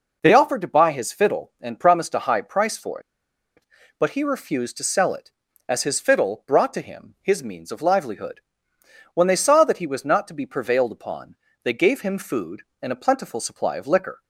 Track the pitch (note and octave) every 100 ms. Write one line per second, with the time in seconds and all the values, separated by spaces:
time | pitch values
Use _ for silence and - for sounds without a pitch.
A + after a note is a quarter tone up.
0 | _ _ D#3+ A#3 D4+ A3+ E3 D3 E3 C#3+
1 | A2+ - G3+ F2+ - _ A#2+ A2+ F3 F3
2 | D#3 A#2 - A2 - F#3+ G#3+ - F#2+ -
3 | - _ _ _ _ _ _ _ _ _
4 | D#3 C#4 D4 C4 - C#3 A#2+ - C#3 -
5 | E3+ E2 _ _ _ _ - B2 D3 C3+
6 | - C4+ G#2 A2 - D3 B3+ F#3+ - D2+
7 | G2 _ - F#3 B2 F2 E2 A2 D#3+ G3
8 | C3+ F#2+ - - _ _ _ _ _ -
9 | _ - F#3 F3+ - D4+ D4 G3 E3 C3
10 | C#3+ F#3 G3+ D3+ C3 C#3+ A#2 B2+ A#2+ G2+
11 | G#2 D2+ C2+ _ _ _ B2 A#2 F3+ C4+
12 | G3 F#3+ - B2+ E2 G2+ _ _ C3 B2+
13 | - C4+ - A#2 - - G2 D2 A2 F3+
14 | - -